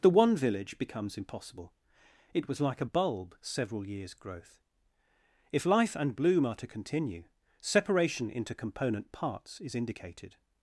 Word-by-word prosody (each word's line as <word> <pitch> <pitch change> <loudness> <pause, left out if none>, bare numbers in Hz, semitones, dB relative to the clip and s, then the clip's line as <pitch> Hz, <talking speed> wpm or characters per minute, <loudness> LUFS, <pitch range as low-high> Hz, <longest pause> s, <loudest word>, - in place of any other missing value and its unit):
The 185 - +11
one 225 +4 +8
village 100 - -1
becomes 105 -3 -5
impossible. 90 +1 -11 0.6
It - - 0
was 140 - -4
like 140 -2 0
a - - +1
bulb 135 - 0
several 105 -3 -4
years 100 -2 -9
growth. 90 -3 -14 0.9
If 145 +2 +1
life 210 +4 +5
and 140 -5 0
bloom 175 +2 +5
are 115 -3 -2
to 125 - -10
continue, 105 - -4 0.4
separation 175 - +3
into 115 -2 -5
component 110 0 -3
parts - - -6
is - - -9
indicated. 115 -7 -7
120 Hz, 145 wpm, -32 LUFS, 100-165 Hz, 0.9 s, The